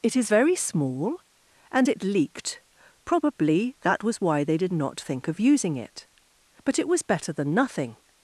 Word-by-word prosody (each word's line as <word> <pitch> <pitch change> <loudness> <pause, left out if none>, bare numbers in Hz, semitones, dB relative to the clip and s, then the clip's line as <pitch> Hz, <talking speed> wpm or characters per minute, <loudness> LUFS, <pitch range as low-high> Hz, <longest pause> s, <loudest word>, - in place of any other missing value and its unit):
It 230 +1 +1
is 245 -4 +1
very 245 - +5
small, 150 - -2 0.5
and 260 0 +4
it - - 0
leaked; 270 - -2 0.4
probably 250 - +1
that 190 +3 +2
was 230 0 -2
why 155 -6 +2
they 160 +2 +1
did 185 +1 -1
not 145 -5 -3
think 140 +1 -6
of 160 - -4
using 220 - +4
it. 115 -4 -12 0.6
But 275 +4 0
it 330 - 0
was 350 -2 +2
better 180 -5 -2
than 150 +1 -2
nothing. 150 - 0
195 Hz, 175 wpm, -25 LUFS, -, 0.6 s, very